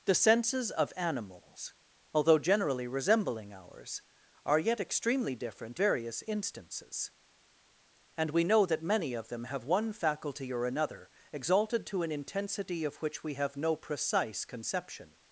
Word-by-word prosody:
The 190 - +5
senses 230 +3 +5
of 155 -2 0
animals, 120 - -5 0.4
although 155 +1 +7
generally 150 -8 +2
resembling 135 - +1
ours, 95 -2 -9 0.4
are 150 - +5
yet 230 +7 +1
extremely 230 - +1
different 120 - -9
various 120 - +1
instances; 210 -1 -4 1.1
and 160 -1 0
we 170 +1 +3
know 215 +2 +6
that 160 -3 -1
many 170 - +1
of 115 -2 -5
them 120 0 -6
have 130 -1 -6
one 200 - +2
faculty 150 - -2
or 120 0 -1
another 145 +5 -3 0.2
exalted 200 - +2
to 190 -4 -2
an 160 -2 -2
intensity 180 +2 -3
of 150 - -3
which 155 0 -5
we 150 -2 -3
have 140 0 -2
no 160 +2 +1
precise 140 -8 -1
conception. 115 -2 -6
155 Hz, 145 wpm, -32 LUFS, 130-200 Hz, 1.1 s, although